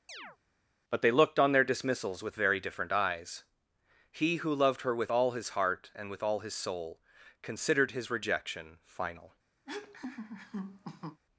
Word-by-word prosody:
But - - -2
they - - +6
looked 155 +4 +5
on 140 0 +6
their 135 -1 +7
dismissals 125 -8 -2
with - - -7
very 100 -3 +3
different - - -5
eyes. - - -1 0.7
He 165 +2 +1
who 155 -2 -2
loved 135 -2 +3
her 125 -2 0
with 115 0 -2
all 125 +1 +3
his 115 -5 -6
heart - - -1
and 105 -1 -10
with 100 - -11
all 105 -1 -1
his 105 -2 -9
soul, 85 -2 -6 0.4
considered 140 -4 +1
his 125 -5 -7
rejection 80 0 -3
final. 85 -1 -9
120 Hz, 140 wpm, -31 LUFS, 100-135 Hz, 0.7 s, their